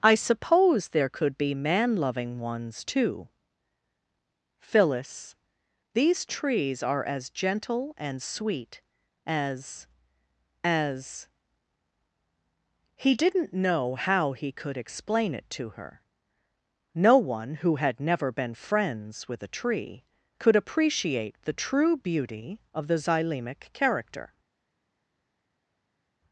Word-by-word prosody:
I 220 0 +10
suppose 310 - +4
there 145 -4 +2
could 140 -1 -2
be 145 -1 0
man 180 - +2
loving 125 -6 -2
ones, 115 -1 -7
too." 265 -2 -1 1.3
"Phyllis, 145 - +1 0.6
these 335 +11 +3
trees 145 - -1
are 140 -1 0
as 135 -2 -5
gentle 215 +9 -2
and 140 -3 -6
sweet 165 - -5 0.5
as 140 -4 -4 0.8
as" 150 -6 -1 1.7
He 270 -1 +4
didn't 355 +4 +1
know 175 -9 +1
how 160 +1 +2
he 140 +1 -6
could 140 0 -8
explain 210 - -2
it 110 - -11
to 120 -4 -6
her. - - -14 0.9
No 225 +10 +9
one 130 - -5
who 170 -2 +3
had 140 -2 0
never 150 -2 0
been 120 -1 -4
friends 120 - -2
with 120 -4 -8
a - - -9
tree 240 - -4 0.4
could 225 -2 +6
appreciate 185 - +1
the 155 - -3
true 300 - +2
beauty 165 - -5
of 155 -1 -5
the 165 0 +2
xylemic 155 -5 -2
character. 270 -1 -1
155 Hz, 110 wpm, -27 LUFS, 130-220 Hz, 1.7 s, I